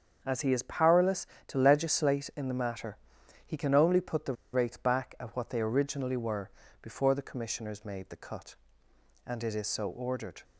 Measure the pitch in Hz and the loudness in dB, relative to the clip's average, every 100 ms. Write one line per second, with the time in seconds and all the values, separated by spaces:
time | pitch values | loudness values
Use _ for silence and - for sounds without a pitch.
0 | _ _ 135 131 139 123 - - 160 175 | _ _ -6 -2 0 0 -2 4 6 6
1 | 185 190 - - - 139 131 147 165 - | 4 0 -8 -18 -6 4 6 6 4 0
2 | 147 139 - - 131 127 123 117 113 - | 2 0 -4 -6 -4 -2 -4 -6 -10 -12
3 | - - - - - 147 139 139 165 180 | -20 -20 -20 -20 -10 -4 4 6 6 4
4 | 180 156 - 123 _ 127 120 - 123 127 | 0 -4 -4 -8 _ 0 0 0 0 0
5 | 127 - 117 - 117 120 110 127 139 143 | -4 -12 -8 -6 -4 -2 0 0 0 -4
6 | 127 127 113 104 95 - - - 113 - | -4 -2 -2 -4 -6 -16 -20 -18 -16 0
7 | 135 135 - 127 113 - 107 104 104 98 | 2 2 -4 -8 -6 -6 -6 -8 -8 -10
8 | 92 - - 92 - - _ _ _ _ | -10 -14 -10 -12 -12 -20 _ _ _ _
9 | _ _ - 120 113 107 104 - 101 - | _ _ -10 -6 -4 -4 -4 -4 -4 -4
10 | 123 127 107 - - | -4 -4 -6 -12 -20